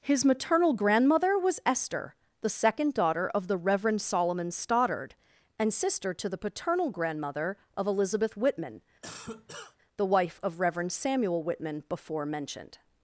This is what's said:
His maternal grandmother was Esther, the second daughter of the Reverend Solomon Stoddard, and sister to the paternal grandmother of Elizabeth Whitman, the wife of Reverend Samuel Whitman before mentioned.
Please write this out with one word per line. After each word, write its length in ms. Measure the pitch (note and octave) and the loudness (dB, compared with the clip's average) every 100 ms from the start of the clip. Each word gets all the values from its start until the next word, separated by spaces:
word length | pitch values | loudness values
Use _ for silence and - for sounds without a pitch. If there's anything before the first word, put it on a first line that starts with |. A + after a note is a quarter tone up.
His 220 | - C#4 | 2 4
maternal 480 | C4+ C4 - E4 F4 | 4 2 2 4 4
grandmother 640 | A#3 G3+ A3 C4 D#4+ F#4 G4 | 4 4 6 6 4 4 2
was 220 | F#4 - | 2 0
Esther, 520 | C4+ C4 - D#3 - _ _ _ | 0 0 -2 -6 -8 _ _ _
the 80 | A3 | -6
second 460 | - A3 G#3+ D4 | 2 0 2 -2
daughter 360 | A#3+ E3+ E3 F3+ | 2 2 2 -2
of 140 | G3+ F3+ | -2 0
the 80 | F#3+ | 0
Reverend 440 | F3+ G3 A3 G#3+ | 2 2 2 0
Solomon 480 | - F3+ F3 F3 F3 | 0 0 0 0 -4
Stoddard, 680 | E3+ - A#3 B3 B2+ C3+ - _ _ _ - | -6 0 2 2 -2 -6 -16 _ _ _ -2
and 140 | G#3 | 0
sister 400 | - F#4+ - F#3+ | 0 -2 -2 -6
to 160 | F3 G3 | -4 -6
the 80 | F3+ | -4
paternal 520 | G#3 - - F4+ E4 | -6 -4 -2 0 0
grandmother 680 | F3 E3 D3+ D3 D3 E3 G3+ _ | -2 -2 -2 -4 -2 -4 -4 _
of 100 | - | -4
Elizabeth 520 | G3 G3 G3 G#3 G#3+ G3+ | 0 2 2 2 -2 2
Whitman, 440 | C4 F#3+ D3 A2 _ _ - - - A3+ - - - _ _ - | 0 0 -8 -10 _ _ -16 -14 -14 -14 -14 -18 -18 _ _ -4
the 80 | F#3+ | 2
wife 340 | F#3+ F3 - | 2 2 -4
of 200 | G3 E3 | -8 0
Reverend 320 | F3+ E3+ F3 | 0 0 -6
Samuel 500 | - C4+ C4+ G3+ E3+ | -4 -2 0 0 0
Whitman 400 | D#3 - D#3 D3+ - | -2 -4 -4 -6 -6
before 360 | F3 - D#3 D3 | -8 -4 -4 -4
mentioned. 520 | D3+ C#3 - - - _ _ | -4 -6 -10 -16 -20 _ _